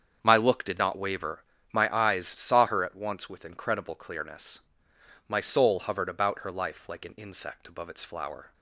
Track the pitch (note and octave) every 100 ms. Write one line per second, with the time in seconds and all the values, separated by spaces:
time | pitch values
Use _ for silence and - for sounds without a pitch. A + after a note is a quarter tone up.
0 | _ _ A2 A2+ A#2 B2 - F2 G2 -
1 | G2 F#2+ D#2 D#2+ _ _ _ A2 G#2+ A2+
2 | A2 F#2+ F2 - - B2 A#2 G#2 F2+ F#2+
3 | G#2 G2 - F#2 E2+ F2 - G#2 - D#2+
4 | - E2 D2+ D2+ - - _ _ _ _
5 | - - _ G#2+ - D3 B2 F#2+ - G2
6 | F#2 E2+ G2+ - G2 F#2 F2+ - - F2
7 | F2 - G#2 F2+ - - - E2+ E2+ -
8 | - E2+ C#2+ C2+ - _